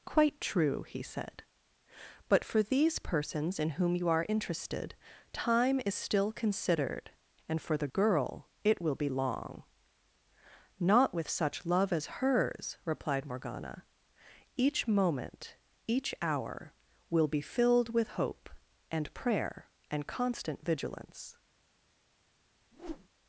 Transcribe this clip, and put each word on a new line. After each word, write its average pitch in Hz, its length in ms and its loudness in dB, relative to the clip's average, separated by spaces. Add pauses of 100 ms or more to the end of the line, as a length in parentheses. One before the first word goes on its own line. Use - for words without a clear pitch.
"Quite 302 360 4
true," 151 420 2
he - 200 -8
said - 400 -10 (840)
"But - 160 4
for 220 200 2
these 285 340 2
persons 156 600 -2
in 156 180 -2
whom 175 180 2
you 175 140 0
are 160 180 2
interested, - 680 -4 (380)
time 247 520 2
is 196 80 0
still 202 400 0
considered - 800 0 (380)
and 160 120 0
for 156 180 0
the 143 100 -2
girl 175 600 0 (140)
it - 200 2
will 151 140 2
be 143 120 -2
long!" 131 560 -2 (1120)
"Not 208 360 4
with 170 160 -4
such - 340 -2
love 185 300 2
as - 260 -4
hers!" 254 640 0
replied 143 400 -2
Morgana. 123 640 -8 (720)
"Each 262 280 0
moment, 180 680 0 (320)
each 254 320 -2
hour 147 540 -4 (360)
will 160 180 4
be 147 120 0
filled 240 480 4
with 226 320 0
hope - 300 -4 (420)
and - 220 -2
prayer - 560 -2 (200)
and 147 160 -2
constant 247 600 -4
vigilance. - 720 -4 (1900)